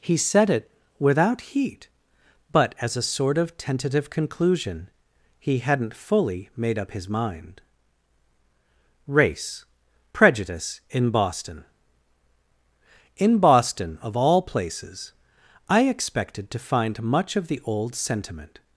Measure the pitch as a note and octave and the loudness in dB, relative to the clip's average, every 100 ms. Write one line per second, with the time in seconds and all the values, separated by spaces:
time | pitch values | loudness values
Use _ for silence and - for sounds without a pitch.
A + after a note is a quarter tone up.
0 | - E3+ - G3+ G#3+ A#2+ - _ _ _ | 0 0 4 4 4 0 -4 _ _ _
1 | C#3 C#3+ F#3+ B3+ - C#4 C4 - - _ | 2 4 2 0 -4 -4 -4 -6 -20 _
2 | _ _ _ _ _ D#3 B2 - A#2+ B2+ | _ _ _ _ _ 2 2 -2 -6 -4
3 | A2+ - C3+ D3 E3 - - C3 C#3 C#3+ | -6 -2 0 0 -2 -6 -6 -4 -2 -2
4 | - - D3+ - E3+ F#3 - E2+ F#2 _ | -2 -4 -4 0 0 0 -2 -10 -14 _
5 | _ _ _ _ - C3 B2 C#3+ A2+ - | _ _ _ _ -2 -2 0 -2 -2 -8
6 | - G#3 C#3 F2+ G2 - A#2 G#2+ G2 G#2 | 0 0 0 -4 -10 -4 -2 -2 -4 -8
7 | F#2 G#2+ A#2 E2 E2+ - _ _ _ _ | -4 -4 -4 -6 -16 -20 _ _ _ _
8 | _ _ _ _ _ _ _ _ _ _ | _ _ _ _ _ _ _ _ _ _
9 | - C#3+ A2+ - - - _ _ _ _ | 0 2 2 0 -12 -14 _ _ _ _
10 | _ - G#3+ A2+ F#2+ E2 - - _ B2+ | _ 6 6 6 -6 -8 -10 -12 _ 0
11 | A#2+ A2 F#2+ - - D2+ - _ _ _ | 2 2 0 -2 -12 -16 -20 _ _ _
12 | _ _ _ _ _ _ _ _ _ _ | _ _ _ _ _ _ _ _ _ _
13 | _ - G3+ A3+ F3+ B2 - - F2 D#2 | _ 0 2 6 8 6 4 -6 -8 -8
14 | A#2 A#2 C3+ F3+ F3+ A2+ F2 - - - | -6 0 4 4 2 -4 -4 -10 -14 -16
15 | - _ _ _ _ _ - G#3 C4 B3+ | -18 _ _ _ _ _ 0 2 2 -2
16 | - - F#2+ - G2+ A#2 - B2+ A2 G#2+ | -4 -4 -6 -10 -10 -10 -2 -2 0 -4
17 | A2+ C#3+ - G#3 E3 D3 - G#2+ A#2 - | -2 0 0 -6 -4 -6 -4 -4 -4 -6
18 | - A2+ - E2 D2 - _ | -4 -4 -6 -14 -16 -20 _